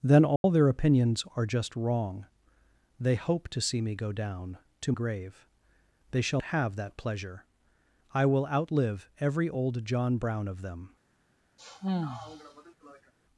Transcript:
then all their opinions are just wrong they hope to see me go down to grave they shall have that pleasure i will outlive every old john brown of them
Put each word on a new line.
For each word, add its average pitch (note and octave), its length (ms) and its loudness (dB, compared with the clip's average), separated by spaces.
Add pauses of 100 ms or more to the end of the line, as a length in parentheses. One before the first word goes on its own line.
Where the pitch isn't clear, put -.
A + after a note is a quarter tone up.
then D3 220 8
all D3 240 2
their D#3+ 180 6
opinions B2+ 560 4 (120)
are A#2+ 100 -2
just A2+ 300 -4
wrong A2+ 500 -4 (760)
they B2 160 2
hope E3+ 340 -2
to B2+ 120 -6
see A#2 200 -2
me A2 140 -4
go G#2 160 -6
down F#2 460 -8 (240)
to C#3 100 -2
grave G#2+ 560 -4 (640)
they C3 100 0
shall B2+ 220 -2
have A#2+ 340 -2
that G2+ 200 -8
pleasure G2 480 -8 (720)
i C3+ 120 2
will C3+ 200 2
outlive C#3 600 0 (120)
every D3+ 300 0
old C3 340 -4
john B2 340 0
brown A2 300 -4
of F#2 140 -8
them F#2 280 -10 (2500)